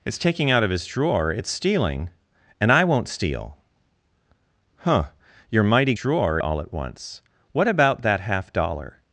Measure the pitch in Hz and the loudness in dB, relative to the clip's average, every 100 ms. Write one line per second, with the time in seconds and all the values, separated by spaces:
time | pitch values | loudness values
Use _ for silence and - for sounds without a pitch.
0 | - - 170 170 143 123 107 90 - 123 | -8 -2 -2 0 2 2 2 -2 -4 -4
1 | 147 107 80 98 - - 185 202 92 69 | 0 0 0 -2 -6 -4 -2 0 0 -2
2 | 87 _ _ _ _ _ 107 143 180 135 | -8 _ _ _ _ _ 2 4 4 0
3 | - - 87 62 55 - _ _ _ _ | -2 -6 -4 -4 -8 -18 _ _ _ _
4 | _ _ _ _ _ _ _ _ - 107 | _ _ _ _ _ _ _ _ 0 0
5 | 73 _ _ - _ 110 104 120 139 117 | 0 _ _ -20 _ 2 4 4 2 0
6 | 127 165 90 80 76 76 - 80 64 - | 0 0 0 0 0 -2 -4 -8 -8 -10
7 | - - _ _ _ 143 220 175 139 - | -18 -20 _ _ _ 0 2 4 2 2
8 | 110 98 98 95 - 98 85 76 69 _ | 0 0 0 -4 -2 -2 -2 -4 -10 _
9 | _ | _